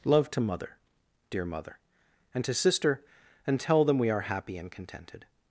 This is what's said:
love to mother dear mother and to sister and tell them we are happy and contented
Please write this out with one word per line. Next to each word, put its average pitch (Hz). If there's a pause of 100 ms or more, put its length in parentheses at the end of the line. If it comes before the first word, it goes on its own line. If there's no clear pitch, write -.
love 147
to 131
mother 101 (520)
dear 92
mother 80 (560)
and 131
to 127
sister 165 (400)
and 135
tell 156
them 143
we 117
are 104
happy 95
and 87
contented 85 (240)